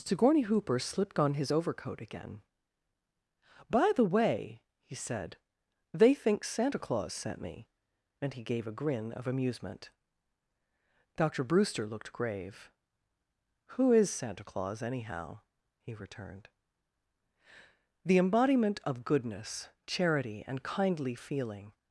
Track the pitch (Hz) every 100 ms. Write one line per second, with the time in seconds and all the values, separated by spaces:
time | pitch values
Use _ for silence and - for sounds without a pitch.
0 | - 185 240 311 202 214 - 127 - -
1 | 196 - 143 143 135 151 170 - - -
2 | - 92 92 104 _ _ _ _ _ _
3 | _ _ _ _ _ - - 233 381 392
4 | 202 202 226 117 104 117 _ _ _ 135
5 | - 117 85 - _ _ _ _ _ 160
6 | 226 277 226 208 - - 254 156 - 117
7 | 82 - 110 - 90 80 117 _ _ _
8 | _ _ 139 123 113 117 113 110 147 123
9 | 110 - 120 131 127 120 98 - - _
10 | _ _ _ _ _ _ _ _ _ _
11 | _ - 156 - 123 175 208 - 107 110
12 | - - 120 101 90 - - _ _ _
13 | _ _ _ _ _ _ _ - 262 226
14 | 190 - 120 95 104 101 95 110 117 131
15 | 107 85 82 110 _ _ _ _ - 107
16 | 95 - 92 95 - _ _ _ _ _
17 | _ _ _ _ _ - - _ _ _
18 | 160 185 185 220 262 262 208 202 - 123
19 | - 147 117 95 101 - - _ - -
20 | 180 147 123 104 - 131 - - 196 160
21 | 131 120 - 143 120 101 101 _ _